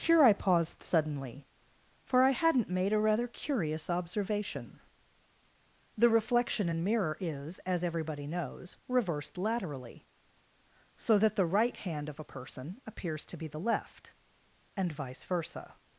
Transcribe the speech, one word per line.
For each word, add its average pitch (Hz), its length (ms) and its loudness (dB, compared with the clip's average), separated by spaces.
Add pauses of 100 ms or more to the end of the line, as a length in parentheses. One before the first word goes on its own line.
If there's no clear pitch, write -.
Here 330 220 6
I 233 100 8
paused 175 480 2
suddenly, 143 640 -2 (580)
for 254 200 4
I 269 80 4
hadn't 269 400 2
made 185 200 2
a 214 60 2
rather 214 300 2
curious 165 600 -2
observation. 180 920 -4 (1160)
The 233 140 6
reflection 226 600 2
in 165 180 -2
mirror 196 340 0
is, 151 460 -6
as 180 180 0
everybody 156 420 -2
knows, 147 520 -6 (100)
reversed 180 500 -2
laterally; 156 680 -4 (880)
so 214 220 4
that 208 180 4
the 190 80 4
right 208 320 2
hand 151 320 -4
of 147 100 -8
a 156 60 -8
person 139 600 -10
appears 165 400 -6
to - 100 -8
be 151 100 -6
the 151 140 -6
left, - 540 -4 (600)
and 185 160 0
vice 135 360 -6
versa. - 480 -4 (240)